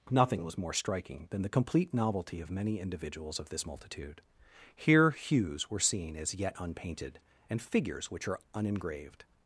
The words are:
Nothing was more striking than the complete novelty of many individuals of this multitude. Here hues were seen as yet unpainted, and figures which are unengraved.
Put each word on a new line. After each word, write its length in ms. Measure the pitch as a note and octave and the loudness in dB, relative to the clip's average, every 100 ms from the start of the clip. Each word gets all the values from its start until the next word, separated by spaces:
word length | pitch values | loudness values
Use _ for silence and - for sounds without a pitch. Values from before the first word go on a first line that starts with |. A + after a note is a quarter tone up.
| - | 2
Nothing 340 | B2+ B2+ F#2+ | 6 6 4
was 140 | E2 - | -2 -4
more 160 | E2+ | -2
striking 540 | - - F#2+ - C#2 E2 | -2 0 -2 -4 -12 -6
than 120 | G2+ | -2
the 80 | G2+ | 2
complete 440 | C#3 B2 D#3+ F3+ | 2 4 2 2
novelty 480 | B2 A2 G2 F2 E2+ | 2 2 0 -4 -8
of 100 | E2 | -6
many 280 | F#2 G#2+ G#2+ | -2 -2 -2
individuals 600 | F#2+ F2+ D#2 D#2+ D#2 D#2 | -4 -6 -6 -8 -8 -8
of 100 | D#2 | -6
this 180 | D#2+ E2 | -8 -6
multitude. 560 | C#2+ - - C#2+ - _ _ - - - | -10 -12 -10 -10 -12 _ _ -20 -20 -20
Here 360 | - - D#3 D#3+ | -2 6 8 8
hues 600 | C#3+ - C#3+ F2 D2 - | 4 2 4 4 -2 -4
were 100 | G#2+ | 0
seen 360 | - - D#2+ D2+ | 0 0 -4 -4
as 180 | D#2 | -6
yet 220 | F#2+ F#2+ - | -2 -4 -4
unpainted, 600 | F2 D#2+ F#2 D#2+ C2+ - _ _ _ | -6 -6 -8 -6 -10 -12 _ _ _
and 120 | A2+ | -4
figures 500 | - A#3 A2+ C#2 - | 0 0 0 -6 -8
which 180 | F2 - | -6 -4
are 120 | F#2 _ | -4 _
unengraved. 720 | G#2+ G#2 G2+ F2 D2 C#2+ - - _ | -2 0 0 -2 -6 -10 -18 -20 _